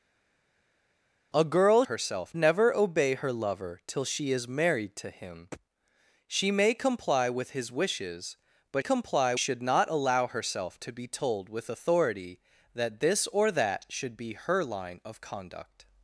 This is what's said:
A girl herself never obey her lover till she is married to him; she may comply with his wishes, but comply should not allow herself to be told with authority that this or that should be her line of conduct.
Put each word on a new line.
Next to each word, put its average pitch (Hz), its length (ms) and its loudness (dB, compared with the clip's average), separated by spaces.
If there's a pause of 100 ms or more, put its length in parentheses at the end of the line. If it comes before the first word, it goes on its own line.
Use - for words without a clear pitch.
(1300)
A 156 100 6
girl 196 380 6
herself 104 540 -4
never 165 360 4
obey 160 420 2
her 131 180 -4
lover 98 520 -4
till 139 200 -4
she 139 260 -4
is 123 160 0
married 127 500 0
to 98 140 -12
him; 85 380 -16 (760)
she - 280 -2
may 202 200 4
comply 151 560 2
with 123 220 -4
his 123 180 -6
wishes, 98 680 -4 (340)
but 135 140 -2
comply 139 580 2
should 123 240 -2
not 127 300 2
allow 127 380 2
herself 104 520 -6
to - 120 -12
be 120 160 -12
told 104 420 -4
with 110 180 -6
authority 113 720 0 (360)
that 117 240 -2
this 180 280 4
or 208 220 2
that 117 400 0
should 120 260 -8
be 113 180 -10
her 175 300 -2
line 92 400 -8
of 110 160 -14
conduct. 90 680 -14 (180)